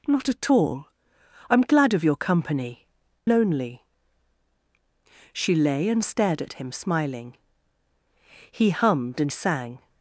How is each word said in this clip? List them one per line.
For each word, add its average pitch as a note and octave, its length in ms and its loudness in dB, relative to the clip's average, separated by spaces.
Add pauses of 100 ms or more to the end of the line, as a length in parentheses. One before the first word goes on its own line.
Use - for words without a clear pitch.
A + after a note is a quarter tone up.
"Not C#4 220 2
at - 220 -2
all. D#3+ 380 2 (600)
I'm B3 120 4
glad C#4 320 4
of E3+ 100 0
your D3+ 120 2
company. C#3+ 720 -2 (400)
Lonely." D#3+ 560 0 (1500)
She - 220 -2
lay D3 340 0
and A3+ 160 0
stared F#3+ 380 0
at - 120 -10
him, C3 180 -10
smiling. C3+ 640 -6 (1120)
He G#3+ 200 2
hummed D3+ 500 -2
and D3 120 -2
sang. B2+ 500 -6 (220)